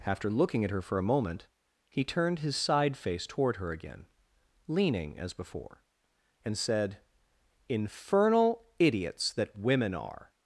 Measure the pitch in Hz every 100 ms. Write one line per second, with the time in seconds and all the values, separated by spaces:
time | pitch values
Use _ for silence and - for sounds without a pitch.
0 | - 98 104 110 180 120 101 98 - 98
1 | 95 139 98 87 - _ _ _ _ -
2 | 135 - 170 175 151 139 - 147 147 135
3 | 101 87 - - 131 98 90 80 76 -
4 | - _ _ _ _ _ - 160 190 101
5 | 76 69 87 - - 78 - - _ _
6 | _ _ _ _ 113 107 - 107 101 101
7 | _ _ _ _ _ _ _ 113 107 -
8 | - 196 214 226 226 233 _ _ 165 110
9 | 85 - - - 104 104 107 135 107 87
10 | 53 - - _